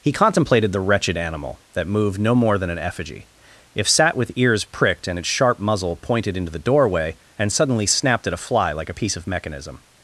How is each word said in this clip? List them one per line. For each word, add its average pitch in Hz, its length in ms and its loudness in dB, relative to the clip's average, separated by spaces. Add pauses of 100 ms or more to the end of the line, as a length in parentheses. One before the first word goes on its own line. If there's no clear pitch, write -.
'He 147 100 0
contemplated 135 600 4
the 98 100 -2
wretched 98 340 2
animal, 80 440 -6 (140)
that 85 140 -4
moved 101 320 0
no 110 140 2
more 113 240 4
than 92 140 -2
an 85 80 -6
effigy: 76 480 -8 (480)
if 104 120 -2
sat 160 300 4
with 120 180 -2
ears 123 300 2
pricked - 420 0
and 87 120 -4
its 82 80 -6
sharp 123 320 0
muzzle 95 360 -2
pointed 107 400 -4
into 90 160 -4
the 80 60 -10
doorway, 90 600 0 (200)
and 104 160 -2
suddenly 123 320 0
snapped 123 400 0
at 90 80 -2
a 90 40 -6
fly 98 340 0
like 78 180 -6
a 90 80 -12
piece 104 220 -4
of 85 100 -10
mechanism. 78 540 -8 (220)